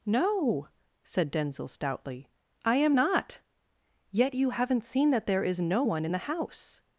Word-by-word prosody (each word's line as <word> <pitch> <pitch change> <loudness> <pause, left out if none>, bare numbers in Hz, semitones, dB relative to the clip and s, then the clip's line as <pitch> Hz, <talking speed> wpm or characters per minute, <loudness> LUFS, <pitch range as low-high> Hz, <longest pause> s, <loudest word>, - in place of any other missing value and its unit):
"No," 245 - +1 0.4
said 165 -6 -1
Denzil 145 -3 -3
stoutly, 135 -2 -6 0.4
"I 230 +2 +4
am 295 0 +5
not!" 275 +9 +2 0.7
"Yet 245 +7 +2
you 260 0 +1
haven't 245 -1 0
seen 275 +4 +3
that 225 -4 +1
there 195 -1 +1
is 180 -1 -1
no 180 +10 +1
one 160 - 0
in 165 - -2
the 185 - 0
house!" 310 - -5
230 Hz, 165 wpm, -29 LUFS, 165-270 Hz, 0.7 s, am